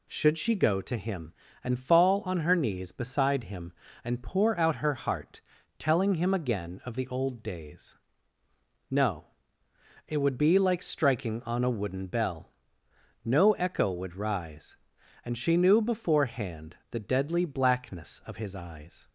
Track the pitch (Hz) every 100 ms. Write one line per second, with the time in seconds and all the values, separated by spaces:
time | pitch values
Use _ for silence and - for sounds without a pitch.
0 | _ - 151 165 - 208 135 98 - 117
1 | 98 92 80 _ - - 127 127 - 170
2 | 180 196 190 185 156 180 127 92 92 -
3 | 120 - 139 139 87 95 85 _ - -
4 | 117 123 - 185 220 180 165 127 147 131
5 | - 82 - - _ _ _ _ - 165
6 | 196 165 180 190 139 101 85 92 - 113
7 | 127 127 135 120 104 87 76 76 - -
8 | _ _ _ _ _ _ _ _ _ 135
9 | 127 76 - _ _ _ _ _ _ -
10 | - 151 139 127 151 185 190 180 - -
11 | 147 131 117 110 117 120 127 113 101 92
12 | 92 117 104 82 - _ _ _ _ _
13 | _ _ 113 135 202 - 175 - 107 87
14 | 92 90 107 98 82 76 - - _ _
15 | _ - 123 123 - 170 180 214 214 220
16 | - 151 131 - 98 80 80 - _ 120
17 | 104 127 143 170 170 135 127 123 - 90
18 | 76 - - 107 104 98 87 78 78 -
19 | -